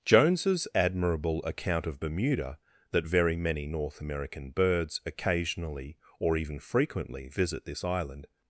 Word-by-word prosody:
Jones's 180 Hz, +2 st, +6 dB
admirable 85 Hz, -3 st, +2 dB
account 85 Hz, -1 st, -2 dB
of 75 Hz, -4 st, -6 dB
Bermuda, 100 Hz, -, -1 dB, 0.3 s
that 80 Hz, -, +2 dB
very 85 Hz, -1 st, +4 dB
many 80 Hz, -4 st, -1 dB
North 75 Hz, 0 st, -5 dB
American 70 Hz, -2 st, -7 dB
birds 85 Hz, -2 st, +2 dB
occasionally 80 Hz, -4 st, -2 dB, 0.2 s
or 80 Hz, -1 st, +2 dB
even 75 Hz, -3 st, -5 dB
frequently 65 Hz, +1 st, -1 dB
visit 85 Hz, +4 st, -1 dB
this -, -, -7 dB
island. 85 Hz, -6 st, -3 dB
80 Hz, 125 wpm, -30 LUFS, 75-90 Hz, 0.3 s, Jones's